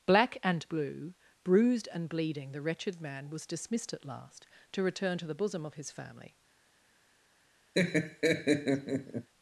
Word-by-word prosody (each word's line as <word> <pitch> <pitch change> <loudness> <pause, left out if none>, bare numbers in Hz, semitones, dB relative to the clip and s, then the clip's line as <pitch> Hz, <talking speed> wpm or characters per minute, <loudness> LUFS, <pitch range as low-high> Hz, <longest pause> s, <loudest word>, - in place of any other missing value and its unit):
Black 215 +7 +7
and 180 -5 +1
blue, 155 0 -4 0.3
bruised 220 +5 +6
and 170 -2 -5
bleeding, 155 -4 -3
the 145 - -7
wretched 170 +4 -3
man 140 -2 -9
was 155 0 -8
dismissed 230 +8 -4
at - - -9
last, - - -13 0.2
to 195 - -1
return 185 -1 0
to 170 - -7
the 155 - -5
bosom 200 -2 -2
of 150 -2 -10
his 150 -3 -8
family. - - -15
170 Hz, 135 wpm, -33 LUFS, 150-190 Hz, 0.3 s, Black